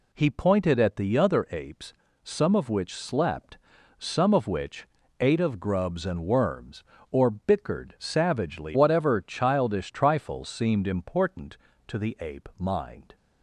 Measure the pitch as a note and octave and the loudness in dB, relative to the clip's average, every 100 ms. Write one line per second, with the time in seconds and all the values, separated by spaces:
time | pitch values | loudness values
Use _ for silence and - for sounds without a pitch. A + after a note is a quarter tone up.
0 | _ - D3 - F3 G#3 F3 A#2+ G#2+ - | _ 0 0 2 4 4 4 4 4 2
1 | G2 A#2+ F#3+ D3 - E2 C#2 - - _ | 0 2 4 2 0 -8 -10 -14 -20 _
2 | _ _ - - D#3 G#3 B2 G2+ F#2 - | _ _ -14 0 2 2 2 -2 -2 -10
3 | - B2+ E3 C#2 _ - _ - _ _ | -4 0 0 -2 _ -20 _ -20 _ _
4 | - - G3 G3+ A2 D#2+ C#2+ - - _ | -4 2 4 4 2 -4 -4 -12 -20 _
5 | _ _ B2+ D#3+ E3+ G#2+ F#2+ G2 F#2 E2+ | _ _ 2 2 0 -2 -2 0 -2 -4
6 | F2+ F2 E2 B2+ G2+ B1+ A#1+ - _ - | -4 -4 0 0 0 -4 -14 -20 _ -20
7 | - C3 B2+ G#2+ - G3+ - D#2+ - - | -4 2 2 0 2 2 2 -8 -8 -14
8 | - D#3 F3 C3 E2+ D2 D#2 E2 D3+ E3 | -4 0 0 0 -4 -6 -4 4 4 4
9 | D3+ A2 - - B2+ C#3 B2 G2+ - - | 2 0 -2 -2 0 2 0 -2 -6 0
10 | C#3 D#3 - C2+ C2 - A2+ G#2+ F#2+ F2+ | 2 2 -4 -10 -10 -2 0 2 0 -2
11 | - F3 F#3+ - C#2+ - _ _ - A2 | -4 -2 -2 -4 -16 -18 _ _ -10 -4
12 | G#2+ - D#2+ C#2 - - F#2 F#2 B1 A1 | -4 -6 -10 -10 -18 -6 -4 -4 -6 -16
13 | - - _ _ | -20 -20 _ _